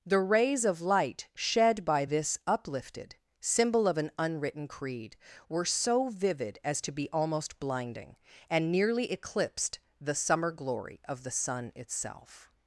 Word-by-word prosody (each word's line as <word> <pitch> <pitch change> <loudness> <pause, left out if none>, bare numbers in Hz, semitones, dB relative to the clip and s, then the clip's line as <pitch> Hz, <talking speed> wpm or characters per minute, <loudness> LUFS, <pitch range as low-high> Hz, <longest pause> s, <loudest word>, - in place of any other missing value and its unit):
The 195 +2 +5
rays 230 +7 +4
of 185 -5 +2
light 195 +2 +1
shed 225 -3 +4
by 150 -3 +3
this 150 +2 0
uplifted 220 +3 -3 0.3
Symbol 235 -3 +4
of 170 -3 +2
an 155 0 -1
unwritten 150 -2 -3
Creed 125 -7 -9 0.3
were 170 +2 -2
so 245 +6 +3
vivid 185 - -2
as 145 -1 -1
to - - -4
be 145 0 -5
almost 155 -1 -2
blinding, 130 -4 -6 0.3
and 165 0 +2
nearly 225 +5 +2
eclipsed 185 - -2 0.2
the 145 0 -2
summer 165 +3 +2
glory 135 -6 -6
of 140 -2 -7
the 130 - -8
sun 125 -2 -2
itself. - - -8
160 Hz, 145 wpm, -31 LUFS, 145-200 Hz, 0.3 s, The